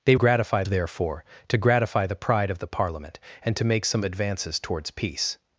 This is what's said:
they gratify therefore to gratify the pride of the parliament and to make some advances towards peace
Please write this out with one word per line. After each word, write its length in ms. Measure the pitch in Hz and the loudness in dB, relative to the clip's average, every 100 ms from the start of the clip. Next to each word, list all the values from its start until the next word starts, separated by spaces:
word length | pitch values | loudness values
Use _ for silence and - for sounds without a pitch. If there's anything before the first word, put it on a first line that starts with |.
they 100 | - | 6
gratify 480 | 135 120 120 107 107 98 | 6 6 4 2 0 0
therefore 580 | 95 85 - 85 78 - - - | 0 -2 -2 -4 -4 -12 -20 -2
to 100 | 117 | 2
gratify 480 | 120 120 110 110 | 4 4 2 0
the 100 | 95 | -2
pride 360 | 98 - 110 98 | -2 0 2 0
of 80 | 90 | -4
the 80 | 101 | -6
parliament 520 | - 92 80 73 - - - | -2 -2 -4 -12 -18 -20 -6
and 120 | 117 | -4
to 100 | 110 | 0
make 200 | 113 110 | 2 2
some 180 | - 113 | 0 -2
advances 560 | 101 92 101 95 - - | -2 -2 -4 -4 -6 -8
towards 320 | - 85 - | -4 -6 -6
peace 480 | - 98 - - - _ | -6 -6 -4 -6 -6 _